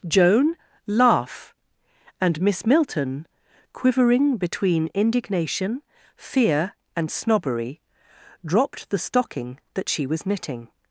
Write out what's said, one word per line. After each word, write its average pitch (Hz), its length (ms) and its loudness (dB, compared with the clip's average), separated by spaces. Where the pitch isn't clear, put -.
Joan 202 480 4
laugh, 208 640 0
and 165 220 0
Miss 190 240 0
Milton, 160 640 0
quivering 254 680 2
between 170 580 0
indignation, 208 880 -2
fear 185 560 0
and 160 160 -2
snobbery, 135 680 -2
dropped 185 460 -2
the 202 80 -2
stocking 135 600 -4
that - 120 -4
she 139 200 -4
was 156 180 -4
knitting. 139 440 -6